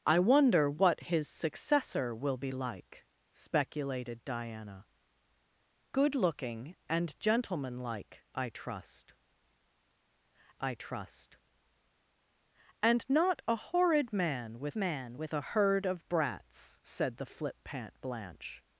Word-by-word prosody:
I 155 - +6
wonder 235 - +7
what 170 +4 +4
his 165 -4 0
successor 160 - +1
will 135 +3 -1
be 135 +1 -4
like?" 125 -7 -7 0.3
speculated 125 -5 -2
Diana." 110 -5 -7 1.1
Good 285 +1 +3
looking 150 - -1
and 165 -1 -1
gentlemanlike, 130 - -1
I - - -2
trust - - -10 1.5
I - - -2
trust."" - - -10 1.5
And 235 +1 +5
not 320 +3 +4
a 230 - +4
horrid 310 -2 +3
man 130 - -1
with 145 +8 -4
man 145 - -3
with 155 +1 -5
a 150 - 0
herd 195 +3 +3
of 185 -2 -2
brats," 145 - -2
said - - -2
the - - -5
flip - - -6
pant - - -8
Blanche. 115 -9 -8
150 Hz, 110 wpm, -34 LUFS, 125-210 Hz, 1.5 s, wonder